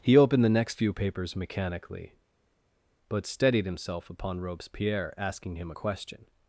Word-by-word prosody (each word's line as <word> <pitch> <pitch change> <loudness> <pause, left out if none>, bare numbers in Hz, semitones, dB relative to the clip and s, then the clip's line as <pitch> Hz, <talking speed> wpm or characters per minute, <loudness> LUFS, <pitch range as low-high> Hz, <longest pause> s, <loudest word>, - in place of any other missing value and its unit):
He 125 +2 +9
opened 140 -3 +9
the 115 - +7
next 115 +1 +2
few 110 -3 +2
papers 95 -3 -4
mechanically, 90 -1 -6 1.0
but 105 -1 -3
steadied 125 -6 +4
himself 85 -1 -6
upon 90 +1 -6
Robespierre 90 +3 -4
asking 95 -3 -6
him 85 -2 -9
a - - -11
question. - - -6
95 Hz, 150 wpm, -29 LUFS, 90-110 Hz, 1.0 s, He